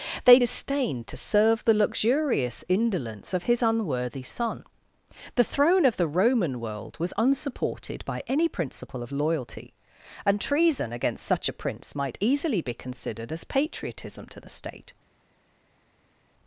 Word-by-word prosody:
They 245 0 +9
disdained 245 - +5
to - - -5
serve 220 +2 +4
the 225 - +3
luxurious 215 - 0
indolence 180 - -2
of 180 -1 -3
his 240 0 +1
unworthy 140 - -3
son. 230 - -2 0.7
The 245 - +3
throne 315 - +1
of 245 - +1
the 175 -3 -1
Roman 180 - -1
world 110 -2 -9
was 175 +2 -1
unsupported 270 +4 -1
by - - -7
any 315 +5 0
principle 135 - -3
of 120 - -11
loyalty; 145 -2 -5 0.5
and 200 +1 0
treason 290 - +1
against 120 - +2
such - - +2
a - - 0
prince - - -3
might 140 -3 -6
easily 260 - +2
be 120 -4 -7
considered 125 -1 0
as 165 - +2
patriotism 285 +4 -5
to - - -13
the - - -13
state. - - -2
210 Hz, 140 wpm, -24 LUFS, -, 0.7 s, They